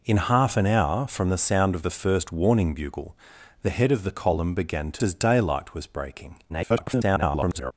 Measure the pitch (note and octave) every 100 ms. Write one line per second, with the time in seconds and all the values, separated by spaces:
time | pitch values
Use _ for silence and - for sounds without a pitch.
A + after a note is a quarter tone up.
0 | - G#2 - B2 C3+ A2+ G2 A2 D2+ F#2+
1 | C#3 - F#2 F#2 - G2 F#2+ F2 F2+ -
2 | G2 F#2+ - E2+ F#2+ A#2 E2+ C#2+ D2 -
3 | C#2+ - - - - _ - G2+ C3 B2+
4 | F#2+ - F#2+ E2 E2+ F2+ E2 D#2 D2+ -
5 | G#2+ E2 A2+ B2 F#2 C#2 - - - -
6 | C#2 - C2 - _ D#2+ - A#2 - C3
7 | G#2+ F#2+ E2 D2 F2 - B1+